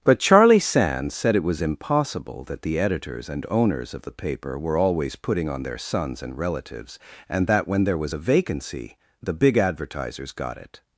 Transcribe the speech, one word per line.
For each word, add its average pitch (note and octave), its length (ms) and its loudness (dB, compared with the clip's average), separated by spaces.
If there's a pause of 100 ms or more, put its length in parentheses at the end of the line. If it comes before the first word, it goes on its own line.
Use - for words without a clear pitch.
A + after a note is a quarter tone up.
But C3 160 6
Charlie A3 400 8
Sands C#2+ 540 2
said A2+ 220 0
it F#2 80 2
was E2 180 -2
impossible E2+ 840 -4
that C#2+ 180 -10
the D#2+ 160 -2
editors D2 500 -4
and D2 200 -6
owners F#2+ 440 0
of - 80 -10
the - 100 -12
paper C2+ 460 -6
were D#2+ 200 -2
always E2 380 2
putting F2 320 -2
on C#2 140 -6
their B1+ 160 -8
sons C#2+ 460 -6
and B1+ 120 -10
relatives, C#2 640 -8 (320)
and F#2 160 0
that G#2 220 2
when G2 160 2
there F#2 140 2
was D2+ 180 -4
a D#2 40 -6
vacancy D#2 800 -2 (240)
the F2+ 120 -4
big A#2 240 4
advertisers D2 760 -4
got B1+ 260 -8
it. - 220 -20 (180)